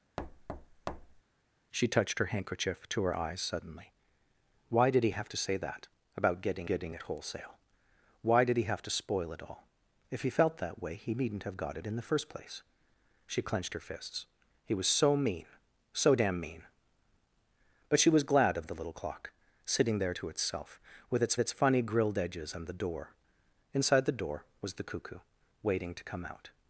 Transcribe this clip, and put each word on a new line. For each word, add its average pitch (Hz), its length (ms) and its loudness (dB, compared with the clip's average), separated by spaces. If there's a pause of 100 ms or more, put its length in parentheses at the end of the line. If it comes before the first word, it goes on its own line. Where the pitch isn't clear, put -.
(1700)
She - 160 2
touched - 320 2
her 101 80 0
handkerchief 92 640 -6
to 104 160 -2
her 85 120 0
eyes 85 240 -4
suddenly. 85 520 -8 (760)
Why 123 220 6
did 127 140 4
he 107 60 4
have 101 180 -6
to - 80 -8
say 95 200 0
that, - 300 -6 (300)
about 92 240 0
getting 92 280 -4
getting 87 300 -2
it - 100 -12
wholesale? - 540 -10 (640)
Why 117 220 6
did 123 140 4
he 110 60 2
have 98 200 -2
to - 60 -12
spoil 87 420 -2
it 80 100 -10
all? - 260 -14 (440)
If 131 100 -6
he 131 80 0
felt 160 280 2
that 87 240 -6
way 82 140 -4
he 113 180 -4
needn't 110 300 -2
have 95 140 -6
got 78 200 -4
it 87 100 -8
in 107 80 -4
the 117 140 -8
first 151 200 0
place. - 340 -14 (640)
She - 140 -2
clenched - 320 -2
her 85 60 -6
fists. - 460 -10 (400)
He 117 80 0
was 92 140 0
so 147 280 6
mean, 120 300 -2 (480)
so 139 220 6
damn 98 240 2
mean. 80 240 -10 (1300)
But 147 100 6
she 165 100 8
was 156 140 6
glad 127 340 6
of 82 100 -6
the 87 80 -6
little 82 180 -8
clock - 380 -8 (360)
sitting 113 300 2
there 92 160 0
to 85 160 -6
itself, - 500 -8 (320)
with 120 100 4
its 117 180 2
its 117 140 0
funny 131 300 4
grilled 107 360 2
edges 87 360 -4
and 85 140 -6
the 90 60 -6
door. 87 380 -6 (640)
Inside 135 320 4
the 151 60 2
door 82 340 -6 (160)
was 101 140 -8
the - 80 -8
cuckoo, - 340 -8 (440)
waiting 90 320 0
to - 120 -12
come 87 180 -6
out. - 280 -12 (180)